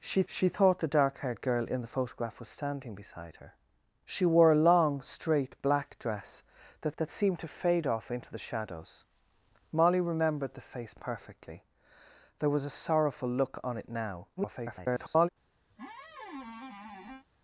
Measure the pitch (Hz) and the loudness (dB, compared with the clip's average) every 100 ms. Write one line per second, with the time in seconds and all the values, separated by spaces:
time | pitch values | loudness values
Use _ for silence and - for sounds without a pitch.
0 | - 190 180 - 180 - 196 180 151 156 | 0 0 0 0 0 6 4 4 2 4
1 | 139 - 135 113 131 120 117 127 117 135 | 4 0 -6 -2 0 0 0 -2 -2 -2
2 | 123 - 113 - 113 - 143 143 127 101 | -4 -4 -8 -6 -6 -4 -4 -4 -8 -10
3 | 101 - 85 - 71 _ _ _ _ _ | -10 -10 -12 -14 -20 _ _ _ _ _
4 | - - 180 165 165 151 160 175 156 143 | -6 2 6 8 8 8 8 6 4 0
5 | - - 165 151 131 - 139 143 139 - | -6 -6 2 2 0 -2 0 0 0 -8
6 | 120 104 - - _ - - _ 156 - | -4 -4 -6 -8 _ -20 -20 _ -6 -2
7 | 156 - 202 175 165 - 180 175 151 113 | -4 2 0 0 -8 -2 2 2 2 -2
8 | - 123 - 110 - 117 104 85 - - | -2 -6 -6 -8 -4 -4 -4 -8 -10 -14
9 | - _ _ _ _ _ _ 156 165 185 | -14 _ _ _ _ _ _ 2 4 4
10 | 170 165 160 151 139 - - 127 113 - | 0 2 0 0 -4 -8 -12 -10 -10 -8
11 | - 117 - - - 80 _ _ _ - | -6 -6 -10 -16 -14 -14 _ _ _ -20
12 | - - - _ 147 147 143 - - 156 | -20 -20 -20 _ 0 0 0 0 2 2
13 | 151 - 123 127 135 - 123 117 - 117 | 2 0 -2 0 0 -2 -6 -6 -6 -6
14 | 110 90 - - 202 - 117 - 107 123 | -4 -6 -12 -8 -6 -6 -10 -6 -2 -2
15 | - 160 175 _ _ _ _ _ 285 480 | 0 2 2 _ _ _ _ _ -18 -16
16 | 640 605 415 285 233 226 262 202 214 196 | -18 -16 -12 -12 -12 -14 -16 -16 -18 -16
17 | 185 269 _ _ | -16 -18 _ _